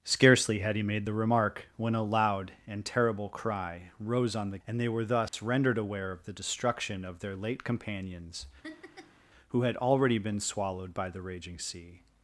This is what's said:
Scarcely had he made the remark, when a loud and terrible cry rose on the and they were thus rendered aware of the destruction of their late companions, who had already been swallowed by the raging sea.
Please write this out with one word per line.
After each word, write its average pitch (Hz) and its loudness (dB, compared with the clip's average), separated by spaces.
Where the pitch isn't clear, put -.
Scarcely 123 8
had 104 0
he 107 0
made 104 0
the 107 -4
remark, 110 2
when 113 0
a 113 0
loud 104 2
and 104 -8
terrible 107 2
cry 90 -6
rose 117 0
on 101 -2
the 95 -8
and 117 -4
they 120 0
were 113 -2
thus 113 0
rendered 123 2
aware 98 -4
of 87 -12
the 104 -10
destruction 98 -4
of 90 -10
their 98 -6
late 110 -6
companions, 95 -6
who 123 0
had 117 0
already 127 4
been 104 -2
swallowed 92 -4
by 92 -4
the 92 -10
raging 90 -10
sea. 87 -12